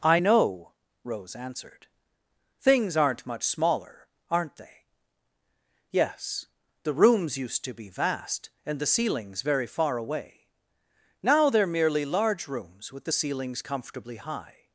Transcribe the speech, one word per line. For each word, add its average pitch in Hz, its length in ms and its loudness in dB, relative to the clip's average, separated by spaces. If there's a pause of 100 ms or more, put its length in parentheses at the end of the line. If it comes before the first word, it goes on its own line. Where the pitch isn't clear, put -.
"I 165 160 6
know," 170 540 4 (320)
Rose 107 320 -8
answered. - 520 -12 (720)
"Things 226 360 4
aren't 139 300 2
much 117 180 -6
smaller, 151 640 -2 (220)
aren't 170 260 -2
they?" - 300 -20 (1040)
"Yes. - 560 -2 (380)
The 151 100 -2
rooms 180 420 6
used 131 300 -6
to 123 80 -8
be 104 160 -12
vast 147 600 -4 (140)
and 147 160 -6
the 151 60 -2
ceilings 135 560 -2
very 139 240 0
far 143 320 -2
away. 117 500 -8 (720)
Now, 294 280 4
they're 220 160 4
merely 160 400 2
large 190 420 0
rooms 101 440 -8
with 135 120 -12
the 160 80 -4
ceilings 131 500 -4
comfortably 120 580 -8
high. 135 400 -10 (180)